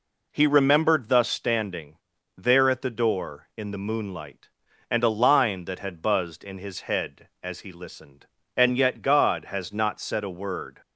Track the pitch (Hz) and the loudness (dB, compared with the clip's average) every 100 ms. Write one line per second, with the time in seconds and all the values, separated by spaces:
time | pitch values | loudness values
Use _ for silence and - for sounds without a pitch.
0 | _ _ _ - 147 143 135 147 160 156 | _ _ _ 0 4 6 6 4 4 0
1 | 110 123 113 - 123 113 104 85 73 78 | 4 2 2 -2 0 0 -2 -6 -12 _
2 | _ _ _ - 120 131 131 127 127 113 | _ _ _ -4 2 4 4 0 -4 0
3 | 117 98 82 71 _ - 104 98 104 113 | 0 0 -4 -10 _ -10 -8 -6 -4 -4
4 | 104 87 76 - _ _ _ _ _ 117 | -6 -8 -10 -16 _ _ _ _ _ 2
5 | 117 107 127 147 120 95 87 92 98 85 | 2 4 4 4 2 -2 -6 -6 -8 -4
6 | 107 101 87 80 98 95 98 90 - 101 | 0 0 -2 -8 -12 -10 -10 -10 -4 -4
7 | 78 - - _ 90 90 98 87 87 - | -4 -12 -20 _ -12 -10 -14 -12 -14 -14
8 | 73 69 _ _ _ - 123 123 131 - | -20 -20 _ _ _ 0 2 4 0 0
9 | 131 147 117 85 - 98 90 104 107 - | 0 2 2 0 -4 -8 -6 -2 -2 -2
10 | - 110 101 90 98 87 69 67 _ | -6 -4 -4 -6 -6 -6 -8 -16 _